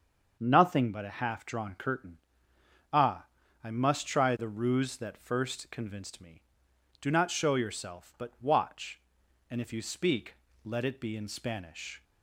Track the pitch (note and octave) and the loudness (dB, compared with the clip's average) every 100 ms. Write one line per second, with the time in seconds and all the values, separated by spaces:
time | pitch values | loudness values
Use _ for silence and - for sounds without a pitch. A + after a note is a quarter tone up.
0 | _ _ _ _ A#2 C#3+ F3+ D3 A#2+ G#2 | _ _ _ _ 6 8 8 4 2 -2
1 | G2+ - A#2+ G#2+ - A#2 G#2 F2+ C3+ C3 | -8 -4 -4 -4 -8 -6 -6 -6 -6 -6
2 | F#2 E2 _ _ _ _ _ _ _ D3 | -8 -20 _ _ _ _ _ _ _ 4
3 | C3 F2+ - _ _ _ A2+ A2+ C3+ D3 | 4 2 -14 _ _ _ -8 0 2 0
4 | - D3 C3 A#2+ A2+ G#2 B2 B2+ C3 - | -2 2 2 2 -4 -2 2 2 0 -4
5 | A2 - - B2 C3 - - - A2 G2+ | -10 -12 -4 -2 -2 -6 -12 -10 -8 -10
6 | F#2+ - F2 E2 _ _ _ _ _ _ | -12 -16 -20 -20 _ _ _ _ _ _
7 | C#3 D#3+ E3+ - D#3 C3+ A2 - G2 F2+ | 0 2 2 2 2 4 0 -6 -10 -12
8 | - _ A#2+ _ B2 D3 - - - - | -18 _ -12 _ 4 4 4 -8 -14 -14
9 | _ _ _ _ _ A#2+ A#2+ A2 - - | _ _ _ _ _ -6 -4 -6 -8 -2
10 | F#3 A#2+ - - _ _ G#2+ A#2+ B2+ C3 | 0 0 -4 -20 _ _ -6 -2 -2 -4
11 | A2+ A2 G#2+ - B2 G#2+ E2+ - - - | -6 -6 -8 -6 -6 -6 -8 -14 -14 -14
12 | _ _ | _ _